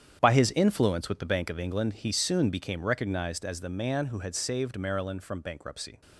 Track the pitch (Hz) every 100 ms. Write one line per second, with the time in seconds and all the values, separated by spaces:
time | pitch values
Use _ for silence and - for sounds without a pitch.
0 | - - 120 127 117 - 202 - 113 85
1 | - 101 85 95 85 85 90 95 110 104
2 | 113 - - 180 123 90 - 87 92 123
3 | 101 92 87 82 92 87 90 92 120 135
4 | 143 107 92 - - 127 131 101 95 98
5 | 95 95 - 95 80 78 - - - -
6 | _